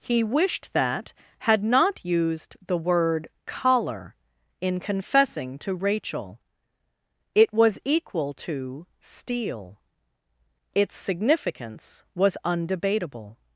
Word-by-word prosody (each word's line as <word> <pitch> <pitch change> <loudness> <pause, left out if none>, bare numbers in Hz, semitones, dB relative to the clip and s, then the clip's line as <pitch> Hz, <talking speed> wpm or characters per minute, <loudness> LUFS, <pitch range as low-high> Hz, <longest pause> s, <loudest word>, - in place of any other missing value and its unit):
He 235 -1 +2
wished 300 - +1
that - - 0 0.3
had 220 -3 +4
not 265 - +4
used 165 -2 -1
the 180 -1 0
word 165 -2 +1 0.2
"collar" 215 - 0 0.4
in 185 0 -1
confessing 195 - +1
to 190 +5 -3
Rachel. 200 +4 -3 0.9
It 440 +1 +7
was 225 -1 +5
equal 195 - 0
to 140 +1 -7
"steal." 115 - -4 0.9
Its 200 0 +2
significance 190 - -2
was 195 +1 +3
undebatable. 170 - -2
185 Hz, 95 wpm, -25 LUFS, 160-225 Hz, 0.9 s, It